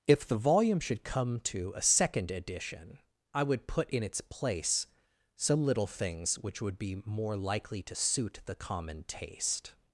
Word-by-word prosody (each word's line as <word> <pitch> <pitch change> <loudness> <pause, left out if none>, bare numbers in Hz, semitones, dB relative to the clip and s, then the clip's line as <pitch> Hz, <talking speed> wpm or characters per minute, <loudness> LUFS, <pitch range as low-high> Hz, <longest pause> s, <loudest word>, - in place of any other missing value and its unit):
If 145 -1 +7
the 125 - +1
volume 185 - +5
should 125 -7 -3
come 120 -2 -2
to 95 -4 -3
a - - -8
second 90 - +6
edition, 90 -1 -8 0.3
I 145 - +2
would 135 -5 -1
put 165 - -1
in 125 -4 -1
its 100 - -3
place - - 0 0.5
some 150 0 +3
little 120 -7 +2
things 85 -3 -1
which 100 -4 -8
would 100 -4 -4
be 100 -2 -6
more 110 0 -3
likely 100 +1 -4
to - - -11
suit - - +1
the - - -7
common 80 -2 -8
taste. - - -3
105 Hz, 170 wpm, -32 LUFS, 95-130 Hz, 0.5 s, If